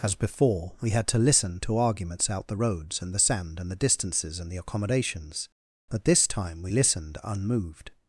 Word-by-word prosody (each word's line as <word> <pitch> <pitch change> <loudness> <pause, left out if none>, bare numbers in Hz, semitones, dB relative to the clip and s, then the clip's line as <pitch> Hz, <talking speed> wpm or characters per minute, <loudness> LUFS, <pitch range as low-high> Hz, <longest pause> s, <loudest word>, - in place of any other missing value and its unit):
As 105 -3 +1
before 100 - 0
we 115 - -1
had 115 +1 0
to 120 - +3
listen 115 -8 +5
to 110 +3 -2
arguments 100 -7 0
out 95 -3 -7
the 105 - -6
roads 100 -6 -3
and 90 +2 -8
the - - -5
sand 90 -4 +3
and 90 0 -8
the - - -6
distances 90 - +1
and 85 -1 -11
the 90 - -8
accommodations, 100 -5 -3 0.4
but 110 -3 -6
this 170 +1 +7
time 90 -8 -7
we 95 +1 -8
listened 95 - +2
unmoved. 105 -4 -5
100 Hz, 195 wpm, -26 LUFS, 90-115 Hz, 0.4 s, this